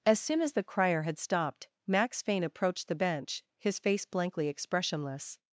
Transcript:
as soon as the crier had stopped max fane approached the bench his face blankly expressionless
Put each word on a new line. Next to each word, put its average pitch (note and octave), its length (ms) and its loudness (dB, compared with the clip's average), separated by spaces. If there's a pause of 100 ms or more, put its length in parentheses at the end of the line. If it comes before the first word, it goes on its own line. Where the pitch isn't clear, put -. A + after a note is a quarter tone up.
as G#3+ 160 6
soon D#4+ 220 0
as D4+ 120 0
the G3 100 2
crier F3+ 400 2
had D#3 160 -2
stopped - 500 -2 (160)
max G3 380 0
fane G3 200 0
approached F3+ 440 -2
the E3+ 80 -2
bench D#3 480 -2 (120)
his G3+ 220 -2
face G3+ 260 0
blankly F3 440 -2
expressionless D3 920 -4 (220)